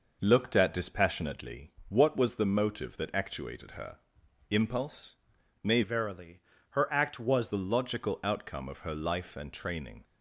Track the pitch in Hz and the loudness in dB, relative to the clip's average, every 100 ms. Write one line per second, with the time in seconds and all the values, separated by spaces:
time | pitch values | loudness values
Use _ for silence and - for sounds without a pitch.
0 | _ _ 101 123 - 104 92 90 - - | _ _ 6 6 6 4 4 2 -4 2
1 | 92 - 73 65 60 60 73 - - 104 | 2 2 -6 -6 -10 -12 -14 -20 0 4
2 | 151 143 123 - 101 101 104 104 62 - | 4 6 0 2 2 2 0 -2 -10 -6
3 | 80 95 - - 64 62 - - 50 - | -2 -2 -4 -8 -8 -10 -14 -12 -12 -12
4 | _ _ _ _ _ 104 110 123 143 - | _ _ _ _ _ 2 2 0 -4 -8
5 | - - _ _ _ _ 101 120 98 117 | -14 -16 _ _ _ _ 2 2 2 0
6 | 107 87 85 92 _ _ _ - 143 143 | -2 -6 -16 -20 _ _ _ -2 2 2
7 | 147 - 113 131 117 101 95 117 127 120 | 0 -2 2 2 2 -2 2 0 0 -4
8 | 107 - 101 104 - 69 67 69 82 78 | -2 -2 -2 -4 -6 -8 -8 -8 -6 -4
9 | 80 90 87 - 73 - - 85 64 53 | -2 -2 -4 -10 -10 -8 -6 -6 -8 -14
10 | - _ | -20 _